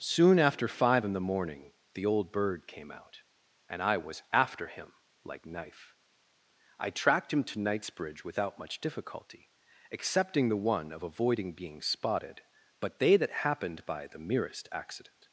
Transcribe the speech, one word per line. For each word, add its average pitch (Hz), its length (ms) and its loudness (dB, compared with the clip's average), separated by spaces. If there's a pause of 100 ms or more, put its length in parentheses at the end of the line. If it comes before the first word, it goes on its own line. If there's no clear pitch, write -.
Soon 180 360 6
after 143 280 4
five 123 380 4
in 101 80 0
the 95 180 0
morning 82 440 -2 (200)
the 95 120 -6
old 104 260 2
bird 98 380 -2
came 73 200 -16
out, - 340 -18 (460)
and 90 140 -6
I 104 140 2
was 80 340 -8
after 123 380 2
him - 240 -16 (320)
like 69 200 -12
knife. - 520 -12 (840)
I 104 100 -4
tracked 147 440 2
him 147 100 2
to - 160 -6
Knightsbridge 101 640 -4
without 95 360 -4
much - 200 -10
difficulty, - 720 -10 (400)
excepting 175 560 0
the 104 160 2
one 85 300 0
of 80 100 -10
avoiding 101 500 0
being 78 280 -12
spotted, - 640 -4 (360)
but - 220 -6
they 170 160 8
that - 280 -2
happened 92 400 -4
by 76 220 -6
the 78 120 -16
merest 90 520 -2
accident. - 600 -12